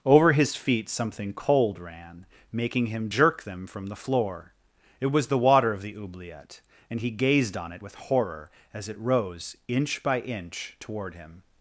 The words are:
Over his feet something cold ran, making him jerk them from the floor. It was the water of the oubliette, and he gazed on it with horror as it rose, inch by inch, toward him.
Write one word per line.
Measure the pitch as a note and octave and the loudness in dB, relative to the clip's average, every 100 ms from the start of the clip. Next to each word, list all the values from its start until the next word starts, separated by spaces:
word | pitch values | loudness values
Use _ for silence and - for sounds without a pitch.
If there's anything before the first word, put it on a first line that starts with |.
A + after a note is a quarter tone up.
Over | C3+ D3 E3 | 10 8 8
his | C#3+ C#3 | 4 2
feet | - - A#2 G#2+ | 0 -2 -2 -2
something | - A2+ - G2+ | -6 -6 -4 -8
cold | G2 - C#3+ A2+ F2+ | -4 2 4 2 -2
ran, | F2 E2 E2+ E2+ F#2 - _ | -14 -14 -16 -18 -20 -20 _
making | A2+ A#2+ C3 A#2 | -4 -2 -2 -2
him | A2+ A2 | -4 -4
jerk | G#2 D#3+ - | 4 4 4
them | - F#2 F#2 | -12 -12 -12
from | G#2 G2 | -10 -10
the | G2+ | -10
floor. | - C3 G#2 E2+ - _ _ _ _ _ | -2 0 0 -6 -16 _ _ _ _ _
It | C#3 | 0
was | D3 B2+ | 0 2
the | C3+ | 2
water | B2+ C3+ A#2 | 6 6 6
of | G2+ | -2
the | G#2 G2+ | -8 -10
oubliette, | G2+ F2+ F2 D#2 - - _ _ _ | -12 -12 -14 -14 -18 -20 _ _ _
and | A#2 | -4
he | A#2+ | -4
gazed | A2 C3 C#3+ A#2 F#2 | 0 4 4 2 -4
on | E2+ | -8
it | F2+ | -12
with | G2+ | -16
horror | - - C3 G2+ D#2 D2+ _ _ | -16 0 2 2 -4 -14 _ _
as | G#2+ G2+ | -12 -10
it | G#2 | -6
rose, | A#2 B2+ G2 E2+ - - - | 0 2 0 -8 -14 -14 -4
inch | B2 D3 - | -2 -2 -4
by | C#3+ B2+ | -2 -2
inch, | B2+ A2 F2 - - _ | -4 -8 -8 -12 -14 _
toward | - G#2+ F#2+ | -10 -8 -8
him. | E2+ D#2+ E2+ _ _ | -12 -18 -20 _ _